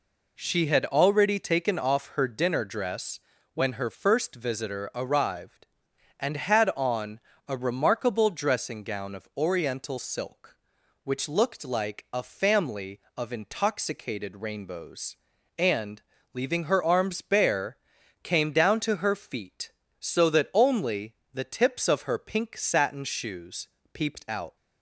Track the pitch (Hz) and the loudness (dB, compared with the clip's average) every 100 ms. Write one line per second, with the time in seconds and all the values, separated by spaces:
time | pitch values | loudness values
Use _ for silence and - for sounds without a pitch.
0 | _ _ _ - - 175 151 143 127 143 | _ _ _ -10 -2 0 2 2 2 4
1 | 185 208 208 202 - 175 208 175 127 139 | 6 6 2 0 0 0 2 0 0 0
2 | - - 131 110 175 156 101 107 92 92 | -2 -2 -2 2 0 0 -2 -4 -4 -6
3 | - - _ _ _ - 135 127 120 - | -8 -12 _ _ _ -2 -2 0 -6 0
4 | 196 233 - 120 117 107 107 101 101 120 | 2 2 0 -6 -6 -4 -4 -6 -6 -6
5 | 127 143 113 87 90 _ _ _ _ _ | 0 2 0 -4 -12 _ _ _ _ _
6 | _ _ 139 147 143 214 208 - 131 113 | _ _ -6 -4 2 4 4 2 0 0
7 | 107 107 _ _ - 135 127 127 151 220 | -4 -10 _ _ -8 -4 -2 2 2 4
8 | 254 208 214 170 143 127 - 113 104 101 | 0 2 2 2 0 0 -2 -8 -6 -6
9 | 98 98 _ - 165 185 147 131 - 131 | -6 -10 _ -2 0 2 0 -4 -6 -8
10 | - - 90 _ - _ _ _ _ _ | -6 -6 -6 _ -20 _ _ _ _ _
11 | - 139 - 160 247 - 135 120 107 - | -4 -4 0 2 0 0 -4 -2 -2 -6
12 | _ 127 - - 202 214 151 104 95 98 | _ -8 -8 -2 2 2 2 -4 -6 -10
13 | _ - 117 117 104 - 208 - - 147 | _ -8 -6 -6 -8 -2 -2 -2 -8 -8
14 | - 104 101 95 107 104 92 87 78 - | -6 -6 -6 -8 -8 -8 -8 -10 -10 -12
15 | - - _ _ _ - 180 135 104 104 | -12 -14 _ _ _ -2 0 0 -4 -12
16 | _ _ _ 123 131 170 151 185 160 180 | _ _ _ -6 -2 -2 0 0 4 2
17 | 190 175 - 208 160 101 101 - _ _ | 2 -4 0 2 4 2 -4 -10 _ _
18 | _ _ - 170 151 147 170 220 226 190 | _ _ 0 0 2 4 4 2 0 0
19 | 196 202 - 127 92 _ - _ _ _ | 0 -2 -6 -10 -10 _ -16 _ _ _
20 | - - 165 156 139 202 262 247 131 104 | -4 4 6 4 4 4 4 4 0 -2
21 | 107 _ _ 131 131 - 240 247 - 147 | -6 _ _ -8 -8 2 2 2 0 0
22 | - 117 - 214 226 - - 160 147 139 | 2 -4 -2 -4 -4 -6 0 2 2 -2
23 | 139 - 113 92 85 - - _ _ - | -8 -6 -6 -8 -12 -14 -16 _ _ -4
24 | 151 - - 107 82 _ _ _ | -4 -4 -8 -8 -8 _ _ _